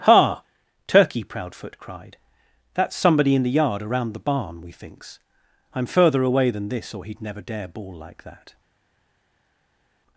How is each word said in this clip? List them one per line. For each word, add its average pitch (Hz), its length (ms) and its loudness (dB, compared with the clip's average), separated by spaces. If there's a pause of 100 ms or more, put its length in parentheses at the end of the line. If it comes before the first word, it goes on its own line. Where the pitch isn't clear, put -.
"Ha!" 165 360 6 (460)
Turkey 165 360 4
Proudfoot - 540 -10
cried. 95 400 -16 (560)
"That's - 220 -2
somebody 147 400 4
in 131 80 2
the 123 80 0
yard, 123 320 0
around 113 320 -4
the 107 40 -10
barn. 95 400 -4
We 85 120 -14
thinks - 480 -18 (560)
I'm 127 100 -2
further 139 380 4
away 127 260 2
than 104 200 -6
this, 117 260 -10
or 95 80 -10
he'd 101 180 -12
never 104 180 -10
dare 101 300 -10
bawl 95 280 -12
like 80 280 -18
that." - 300 -20 (1600)